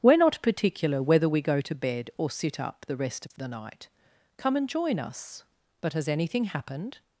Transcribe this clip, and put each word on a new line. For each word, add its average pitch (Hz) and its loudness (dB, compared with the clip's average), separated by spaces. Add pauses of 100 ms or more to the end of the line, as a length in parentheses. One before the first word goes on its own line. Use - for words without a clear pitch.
"We're 269 10
not 330 4
particular 156 0
whether 160 6
we 151 2
go 143 2
to 147 -6
bed 123 -4
or 160 -2
sit - -4
up - -8
the 135 -4
rest 131 -4
of - -18
the 131 -10
night. 110 -12 (500)
Come 262 0
and 277 -2
join 311 -2
us. - -10 (360)
But 160 -2
has 156 -2
anything 165 0
happened?" 156 -8 (200)